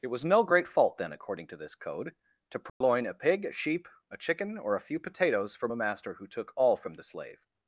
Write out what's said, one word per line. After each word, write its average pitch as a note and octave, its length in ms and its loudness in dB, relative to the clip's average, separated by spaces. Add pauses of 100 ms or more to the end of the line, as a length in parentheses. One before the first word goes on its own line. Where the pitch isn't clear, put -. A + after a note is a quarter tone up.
It C3 60 -8
was B2 180 -4
no G3+ 180 6
great F3 240 4
fault, - 300 4
then, E2+ 160 -4
according E2 340 -8
to F2 100 -14
this D2+ 180 -10
code, F2 400 -8 (340)
to - 100 -8
purloin B2 460 2
a G2+ 80 -4
pig, G3 320 2
a - 60 -6
sheep, D#3+ 360 -4 (220)
a - 80 -14
chicken, G3+ 400 -4
or G#2 180 0
a - 60 -4
few D#3 180 -6
potatoes G#2+ 560 0
from A#2 160 -4
a A2+ 60 -4
master G#2 400 -4
who G2 120 -14
took - 280 -8
all B2+ 220 4
from E2+ 160 -12
the D#2+ 100 -16
slave. - 420 -12 (240)